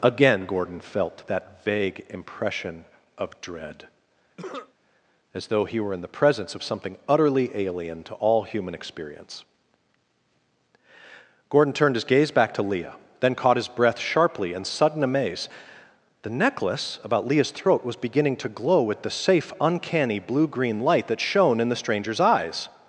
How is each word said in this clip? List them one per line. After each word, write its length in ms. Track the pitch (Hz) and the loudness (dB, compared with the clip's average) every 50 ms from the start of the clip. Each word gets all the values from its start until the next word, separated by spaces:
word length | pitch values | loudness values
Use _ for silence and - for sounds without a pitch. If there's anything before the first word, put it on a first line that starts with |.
| - | 4
Again 420 | 123 117 107 139 135 113 95 95 | 2 4 6 6 6 6 2 0
Gordon 320 | 90 101 92 90 87 87 87 | -2 -2 -2 -2 -4 -6 -14
felt 480 | - - - 104 90 82 - - - | -14 -6 -2 -2 -2 -2 -4 -14 -8
that 360 | - 101 92 - - - - - | -6 -6 -6 -6 -8 -20 -8 -4
vague 420 | 107 104 107 98 95 90 - - - | -2 -2 0 -2 -2 -4 -8 -16 -14
impression 760 | - 92 85 - - - 110 101 - - - 92 82 82 85 _ _ _ _ _ _ - | -14 -14 -14 -16 -8 -6 -6 -4 -4 -6 -8 -8 -10 -12 -18 _ _ _ _ _ _ -8
of 200 | 101 87 - _ | -8 -8 -8 _
dread, 460 | - - 85 80 80 76 73 - - - _ _ _ _ _ _ _ _ _ - - 381 - 254 202 _ _ _ _ _ _ _ _ _ _ _ _ _ | -14 -14 -12 -12 -12 -14 -14 -16 -20 -20 _ _ _ _ _ _ _ _ _ -16 -14 -12 -12 -14 -16 _ _ _ _ _ _ _ _ _ _ _ _ _
as 140 | _ 95 - | _ -14 -6
though 180 | - 113 104 101 | -2 0 -2 0
he 140 | 85 113 113 | 0 -2 -4
were 160 | 104 101 95 | -4 -4 -6
in 60 | 90 | -8
the 80 | 87 - | -10 -12
presence 480 | - - 147 147 143 - 95 87 - | -2 2 2 2 4 2 -6 -10 -10
of 80 | 98 - | -12 -8
something 320 | - 113 101 - 95 95 - _ - | -8 -8 -6 -6 -12 -12 -10 _ 0
utterly 440 | 143 151 156 147 131 135 127 117 - | 2 4 4 4 4 2 0 0 -2
alien 480 | 104 98 95 90 90 85 82 82 82 80 | -4 -4 -2 -2 -4 -6 -6 -8 -10 -12
to 100 | - 107 | -14 -8
all 280 | - 107 107 113 110 | 0 2 2 4 2
human 320 | 101 - - 107 92 90 85 | 0 -2 -6 -6 -6 -6 -8
experience. 680 | 80 - - - - 80 73 73 82 95 _ - - - _ _ _ _ _ _ _ _ _ _ _ _ _ _ _ _ _ _ _ _ _ _ _ _ _ _ _ _ _ - - - - - - - _ _ _ _ _ | -10 -14 -14 -12 -10 -10 -10 -12 -16 -18 _ -18 -20 -20 _ _ _ _ _ _ _ _ _ _ _ _ _ _ _ _ _ _ _ _ _ _ _ _ _ _ _ _ _ -20 -20 -20 -20 -20 -20 -20 _ _ _ _ _
Gordon 220 | - 143 151 143 | 6 6 6 6
turned 220 | 127 - 151 143 127 | 4 2 2 4 4
his 100 | 113 - | 0 2
gaze 280 | - 131 139 156 143 | 4 4 4 4 4
back 200 | - 131 113 104 - | 4 2 2 2 0
to 80 | - | -4
Leah, 320 | 107 98 101 90 82 - - - - _ _ _ | -2 0 -2 -4 -4 -8 -14 -18 -20 _ _ _
then 160 | 131 131 123 | 0 0 0
caught 220 | - - 127 120 120 | 2 2 2 2 2
his 100 | 110 - | 0 -4
breath 320 | - - 120 117 113 - | 0 2 2 2 2 0
sharply 520 | - - - 156 170 170 - - 101 87 | -6 0 2 2 2 2 2 -2 -4 -4
in 120 | 87 95 - | -4 -6 -8
sudden 400 | - - - 156 156 156 156 143 | -8 0 2 2 2 4 0 -2
amaze. 440 | 127 131 139 127 92 85 - - - - - - - - - - - _ _ _ _ _ _ | 0 0 0 -2 -2 -4 -6 -12 -14 -14 -20 -20 -20 -20 -20 -20 -20 _ _ _ _ _ _
The 80 | - 104 | -10 -6
necklace 680 | 113 135 202 269 269 - 110 90 107 151 - - - - - | -2 0 0 0 0 -2 -2 -2 -2 -4 -6 -8 -10 -12 -4
about 240 | 104 117 110 98 123 | 0 0 0 2 2
Leah's 240 | 147 151 127 - | 2 2 2 2
throat 320 | - - - 196 170 120 - | -4 -2 2 2 2 2 0
was 120 | 120 117 | -6 -6
beginning 400 | - - 120 113 147 147 143 131 - | -6 -6 0 0 2 2 2 -2 -2
to 100 | - 117 | -6 -10
glow 340 | 104 - 110 147 185 165 | -8 -6 0 2 2 2
with 200 | 123 107 101 - | 2 0 -2 -4
the 80 | - - | -4 -8
safe 420 | - - - - 190 165 - - - - | -6 -2 2 2 2 2 2 -4 -4 0
uncanny 580 | 139 160 175 170 - - 170 160 139 120 104 101 | 0 0 0 0 -4 -2 0 0 0 0 -2 -4
blue 300 | 92 - 120 143 160 147 | -4 -2 2 2 2 2
green 320 | 131 123 131 120 107 107 | 0 -2 -2 -2 0 0
light 260 | 117 156 175 131 - | 2 2 2 2 2
that 140 | - 113 - | 0 -4 -2
shone 400 | - - - 202 190 151 117 113 | -2 0 2 4 4 4 4 2
in 80 | 117 120 | 2 0
the 80 | 120 | -2
stranger's 440 | 113 - - 110 104 101 110 110 156 | -2 -2 -2 -2 -2 -2 -4 0 2
eyes! 500 | 175 220 233 101 82 82 - - - - _ _ _ | 4 4 4 2 0 -4 -8 -10 -12 -12 _ _ _